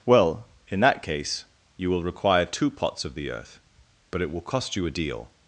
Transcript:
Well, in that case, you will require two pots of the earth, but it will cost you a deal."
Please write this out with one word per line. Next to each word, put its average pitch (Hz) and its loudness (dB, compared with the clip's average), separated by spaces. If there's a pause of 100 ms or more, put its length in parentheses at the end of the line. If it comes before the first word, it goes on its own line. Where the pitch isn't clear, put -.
Well, 117 6 (240)
in 95 -4
that 127 4
case, 76 -6 (320)
you 92 -2
will 90 0
require 90 2
two 143 -2
pots - -4
of 73 -8
the 69 -8
earth, 58 -12 (500)
but 87 -4
it 78 -4
will 85 -6
cost - -4
you 95 -2
a 80 -4
deal." 67 -6 (160)